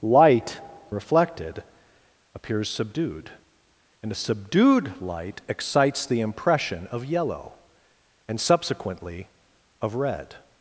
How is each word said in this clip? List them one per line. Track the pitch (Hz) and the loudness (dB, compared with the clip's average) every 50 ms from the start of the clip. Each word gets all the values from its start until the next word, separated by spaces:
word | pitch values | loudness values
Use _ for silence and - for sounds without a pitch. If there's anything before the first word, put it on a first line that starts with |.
Light | - 110 120 139 160 156 127 113 - - - - - - - - - - | 2 6 8 8 8 8 8 4 2 -4 -12 -14 -16 -20 -20 -20 -14 -10
reflected | 104 101 - - 151 165 175 170 - - 82 80 82 87 - _ _ _ _ _ _ _ _ _ _ _ _ _ _ | -10 -8 -4 2 2 2 2 2 -4 -10 -10 -10 -10 -12 -16 _ _ _ _ _ _ _ _ _ _ _ _ _ _
appears | - - - 113 107 107 - | -18 -6 -4 -2 -2 -2 -4
subdued, | - - 110 107 101 151 170 127 76 78 76 - - - _ _ _ _ _ _ _ _ _ _ _ _ | -4 -6 -6 -4 -4 -4 -4 -4 -6 -10 -14 -16 -20 -20 _ _ _ _ _ _ _ _ _ _ _ _
and | - 110 | -8 -8
a | 98 | -8
subdued | - - - 113 104 98 101 - 185 240 277 269 254 180 110 95 - | -6 -2 -4 -4 -4 -4 0 4 6 6 6 6 4 0 -4 -10 -8
light | 92 92 87 82 85 95 - - _ - | -8 -8 -6 -6 -8 -10 -12 -12 _ -8
excites | 107 - - - - 143 139 139 139 - - | -8 -6 -6 0 4 4 4 4 2 -4 -2
the | - 123 117 | -2 0 0
impression | 113 107 107 - - 175 165 139 - - 98 85 90 - | 0 -2 -4 -2 2 2 2 2 0 -6 -8 -10 -8 -8
of | - 120 123 | -8 -8 -6
yellow, | 139 160 175 165 123 85 71 - - - _ _ _ _ _ _ _ _ _ _ _ _ _ _ | -4 -4 -4 -2 -4 -6 -8 -12 -18 -20 _ _ _ _ _ _ _ _ _ _ _ _ _ _
and | - 117 113 | -8 -6 -6
subsequently | - - 170 170 - - - - - 101 92 - 87 87 87 87 95 _ _ _ _ _ _ _ _ _ _ _ | 2 2 2 2 2 -6 -8 -6 -6 -8 -8 -8 -10 -12 -12 -12 -14 _ _ _ _ _ _ _ _ _ _ _
of | 117 107 107 | -6 -4 -2
red. | 123 139 139 104 76 67 - - - _ _ _ _ | -2 -2 -2 -4 -6 -8 -14 -18 -20 _ _ _ _